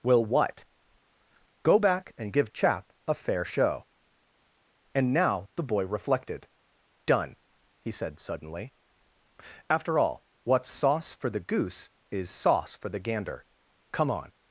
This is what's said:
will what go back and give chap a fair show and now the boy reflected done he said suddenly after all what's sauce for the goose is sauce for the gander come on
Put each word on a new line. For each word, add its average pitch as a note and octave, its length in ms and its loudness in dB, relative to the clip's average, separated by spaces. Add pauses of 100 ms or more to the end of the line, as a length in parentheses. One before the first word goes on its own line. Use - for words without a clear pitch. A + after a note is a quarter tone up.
will A#2+ 220 6
what A#2+ 400 0 (960)
go F3 160 6
back F#3 400 0
and G#2 160 -8
give C3+ 200 0
chap G#2+ 380 0 (160)
a D#3 60 0
fair F#2 320 -2
show F2 400 -2 (1080)
and C3 180 2
now A#2 440 0
the E3+ 60 -4
boy G#2+ 220 0
reflected G#2 640 -2 (580)
done F#2 300 0 (460)
he A2+ 100 -6
said D#2+ 280 -8
suddenly E2 540 -10 (960)
after D#3 300 2
all E2 260 0 (180)
what's B2+ 260 2
sauce D3+ 460 0
for - 140 -4
the G#2 100 -4
goose G#2+ 520 -4 (180)
is F#2+ 220 -6
sauce - 440 0
for - 140 -10
the F#2+ 100 -6
gander G2 460 -6 (460)
come D3+ 180 0
on E2+ 240 -6 (160)